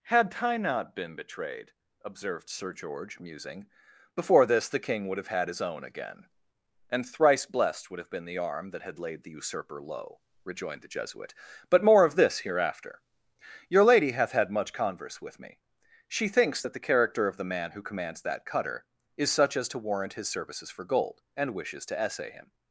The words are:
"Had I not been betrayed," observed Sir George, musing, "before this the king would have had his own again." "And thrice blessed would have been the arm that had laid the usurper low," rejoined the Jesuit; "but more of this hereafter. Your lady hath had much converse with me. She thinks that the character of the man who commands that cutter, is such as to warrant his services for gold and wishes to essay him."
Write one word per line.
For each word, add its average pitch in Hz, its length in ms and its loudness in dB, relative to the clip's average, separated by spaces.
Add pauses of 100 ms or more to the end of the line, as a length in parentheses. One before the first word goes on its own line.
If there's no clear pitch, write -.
"Had 233 360 4
I 240 160 0
not 143 380 -2
been 85 200 -6
betrayed," 67 580 -10 (300)
observed 98 460 -8
Sir 95 240 -8
George, 82 460 -10
musing, 78 480 -14 (480)
"before 165 300 8
this 113 220 2
the 139 120 -4
king 107 280 -4
would 95 120 -4
have 95 80 -12
had 90 200 -2
his 87 140 -8
own 82 220 -6
again." 60 440 -12 (640)
"And 123 180 -2
thrice 143 380 4
blessed 101 460 -2
would 90 80 -8
have 87 100 -12
been 87 160 -8
the 87 120 -6
arm 87 340 -4
that 85 100 -8
had 85 180 -12
laid 82 240 -8
the 85 60 -16
usurper 76 520 -8
low," 71 380 -10 (240)
rejoined 90 380 -8
the - 60 -20
Jesuit; - 480 -10 (340)
"but 180 140 8
more 208 200 10
of 147 120 4
this 156 240 4
hereafter. 87 640 -4 (680)
Your 190 140 6
lady 208 300 6
hath 120 180 0
had 107 180 2
much 101 240 -2
converse 87 480 -6
with - 180 -14
me. - 200 -20 (480)
She - 200 -2
thinks 202 360 2
that - 120 -6
the - 60 -10
character 120 480 2
of 95 80 -2
the 95 100 -6
man 87 280 -4
who 101 120 -12
commands 87 380 -8
that - 240 -6
cutter, 71 400 -6 (320)
is 147 140 0
such 143 260 2
as 123 120 -2
to 131 100 -8
warrant 98 340 -4
his 101 160 -8
services 78 400 -8
for - 160 -12
gold 104 380 0 (120)
and 139 200 -2
wishes 76 320 -8
to 85 120 -4
essay 104 300 -4
him." - 220 -18 (200)